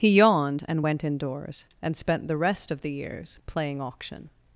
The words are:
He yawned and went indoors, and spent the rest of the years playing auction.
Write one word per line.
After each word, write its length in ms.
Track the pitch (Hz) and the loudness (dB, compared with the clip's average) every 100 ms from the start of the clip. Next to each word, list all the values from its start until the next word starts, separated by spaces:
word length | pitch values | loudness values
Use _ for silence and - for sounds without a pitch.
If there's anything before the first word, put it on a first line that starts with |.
He 80 | 214 | 8
yawned 560 | 196 220 175 143 143 - | 8 8 6 2 -4 -2
and 200 | 160 | 0
went 200 | 151 151 | 0 0
indoors, 640 | 151 143 143 139 147 - - _ | -2 -2 -4 -6 -10 -14 -16 _
and 160 | 165 156 | -6 -4
spent 300 | - 165 156 | -2 -2 -2
the 100 | 156 | 0
rest 340 | 175 196 - | 0 0 -4
of 120 | 143 | -4
the 80 | 151 | -6
years 480 | 139 131 - - - - | -6 -8 -10 -12 -14 -8
playing 340 | 165 147 139 | -4 -4 -4
auction. 480 | 131 - - 143 151 _ _ | -8 -10 -14 -14 -18 _ _